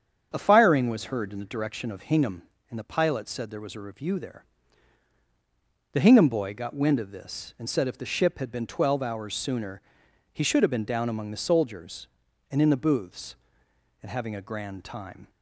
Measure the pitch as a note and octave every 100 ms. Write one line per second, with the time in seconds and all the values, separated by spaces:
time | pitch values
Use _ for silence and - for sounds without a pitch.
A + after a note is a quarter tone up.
0 | _ _ _ C3+ - G#3+ G#3+ D3 B2 A2
1 | - B2+ G2+ G2+ G2+ A#2 G#2+ - A#2 G2
2 | - D#3 B2+ F2+ - _ _ A2+ - -
3 | D#3+ B2 G#2 - A2 G#2+ G#2 A2 G2+ G2
4 | D3+ F#3+ G2+ - _ _ _ _ _ _
5 | _ _ _ _ _ _ _ _ _ C#3
6 | E3+ B3 D3+ A2+ G2 G#2+ A#2+ C#3 D3 C3+
7 | G2 G2 - - - - A2+ - C3 -
8 | A#2+ - F3+ - B2 A#2 A2+ - C#3+ C#3+
9 | B2 A2+ G#2 - - B2 G2+ G2 _ _
10 | _ _ _ - D3 D4 F#3+ B2 G#2 A#2
11 | A#2 A2 G#2 G#2+ - E3 C3+ G2 F2 -
12 | - _ _ _ _ C#3 D3+ C3+ D#3 C3+
13 | F2+ - - - _ _ _ _ _ _
14 | - B2+ A2+ G#2 G2 G#2+ G2+ F#2+ - A2
15 | F#2+ - G2+ _